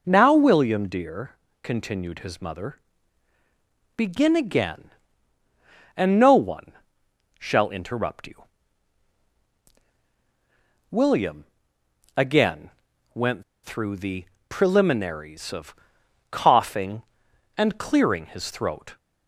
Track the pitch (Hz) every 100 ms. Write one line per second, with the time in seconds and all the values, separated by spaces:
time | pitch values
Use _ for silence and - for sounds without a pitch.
0 | - 185 254 311 285 165 123 107 98 92
1 | 80 85 135 _ _ _ - 117 - 98
2 | 87 82 98 85 87 80 110 - _ _
3 | _ _ _ _ _ _ _ _ _ -
4 | 220 175 302 330 226 139 90 76 - _
5 | _ _ _ _ _ _ _ - _ -
6 | 190 196 262 247 95 78 - _ _ _
7 | _ _ _ _ - 120 104 95 - 120
8 | 85 - - - _ _ _ _ _ _
9 | _ _ _ _ _ _ _ _ _ _
10 | _ _ _ _ _ _ _ _ _ 190
11 | 285 202 90 73 - _ _ _ _ _
12 | _ - 139 147 101 78 - _ _ _
13 | _ 113 120 101 - _ - - 107 98
14 | 98 92 - _ _ - 190 196 190 120
15 | 92 78 76 78 - 90 76 - _ _
16 | _ _ _ - 160 120 - 104 95 107
17 | _ _ _ _ _ - 214 - - 294
18 | 190 82 80 92 - - 101 76 - -
19 | _ _